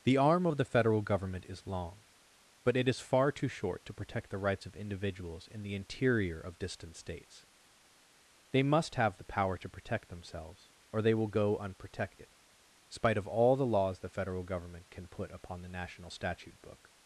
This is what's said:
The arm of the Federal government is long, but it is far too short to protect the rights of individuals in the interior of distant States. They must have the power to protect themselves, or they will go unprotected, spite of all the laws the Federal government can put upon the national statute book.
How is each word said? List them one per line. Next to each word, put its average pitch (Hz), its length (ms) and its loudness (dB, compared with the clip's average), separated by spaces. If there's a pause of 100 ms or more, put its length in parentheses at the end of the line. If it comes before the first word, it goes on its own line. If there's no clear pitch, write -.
The 131 140 6
arm 165 300 6
of 156 100 2
the 135 80 2
Federal 110 380 4
government 92 420 -2
is - 220 -14
long, 90 400 -6 (580)
but 123 100 4
it 127 140 4
is 127 120 0
far 135 300 4
too - 180 -4
short - 360 -4
to - 80 -14
protect - 380 -8
the 101 80 -6
rights 98 260 0
of 92 100 -12
individuals 92 720 -6
in 107 160 -12
the 101 120 -6
interior 98 680 2
of 87 180 -12
distant 85 380 -10
States. - 480 -14 (1080)
They 135 100 4
must 151 320 2
have 110 240 2
the - 80 -18
power 95 320 0
to 95 120 -12
protect - 380 -6
themselves, 85 640 -14 (220)
or 107 100 0
they 113 120 6
will 110 120 2
go 104 320 2
unprotected, - 800 -10 (520)
spite 110 280 2
of 101 100 -2
all 117 300 6
the 135 100 0
laws 95 320 2
the - 100 -10
Federal 92 360 -4
government 87 440 -8
can 90 200 -14
put 82 240 -10
upon 87 300 -12
the 90 120 -12
national 90 380 -10
statute - 500 -8
book. - 320 -20 (120)